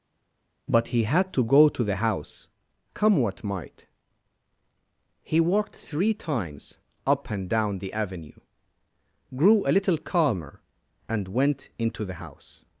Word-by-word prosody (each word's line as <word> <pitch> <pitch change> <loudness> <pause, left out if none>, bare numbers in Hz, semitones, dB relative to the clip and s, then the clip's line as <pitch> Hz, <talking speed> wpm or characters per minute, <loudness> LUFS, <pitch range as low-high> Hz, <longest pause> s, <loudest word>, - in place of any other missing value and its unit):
But 115 0 +3
he 120 -2 +1
had 180 - +1
to 130 - +2
go 140 +6 +7
to 125 - -2
the 100 -2 -1
house, 110 0 -3 0.4
come 210 -2 +3
what 110 -8 -1
might. 100 -6 -7 1.4
He 160 +1 +1
walked 200 +5 +1
three 185 +9 -1
times 110 - -5 0.3
up - - +1
and 95 -3 -4
down 105 -4 0
the 95 0 -7
avenue, 95 -8 -5 1.0
grew 200 +10 +5
a - - +3
little 195 -3 +3
calmer, 145 - -1 0.5
and 105 -4 -2
went 135 +6 0
into 115 -2 -2
the 95 -1 -7
house. - - -12
115 Hz, 135 wpm, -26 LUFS, 100-160 Hz, 1.4 s, go